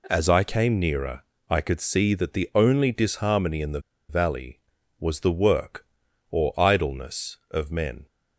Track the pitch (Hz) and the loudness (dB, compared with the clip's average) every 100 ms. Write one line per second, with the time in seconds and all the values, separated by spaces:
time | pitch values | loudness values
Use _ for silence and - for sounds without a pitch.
0 | - 85 80 87 101 110 120 107 87 71 | -2 0 4 4 2 0 0 2 0 -2
1 | 67 65 _ _ _ 80 - 85 - 92 | -6 -10 _ _ _ -2 0 -2 0 0
2 | 104 98 87 95 92 104 117 139 139 117 | 2 0 -2 -4 0 4 4 4 0 0
3 | 110 - 104 104 87 78 76 73 - _ | -2 -2 0 0 0 -4 -4 -8 -10 _
4 | - 82 85 65 64 - _ _ _ _ | -6 -2 0 -2 -10 -18 _ _ _ _
5 | 82 76 92 85 104 73 67 - _ _ | -4 0 0 2 2 2 -2 -18 _ _
6 | _ _ _ 82 78 - 92 101 73 67 | _ _ _ -2 -2 2 4 4 0 -6
7 | 65 - - - _ 80 73 82 76 58 | -10 -8 -10 -12 _ -6 -4 -4 -4 -8
8 | - _ _ | -18 _ _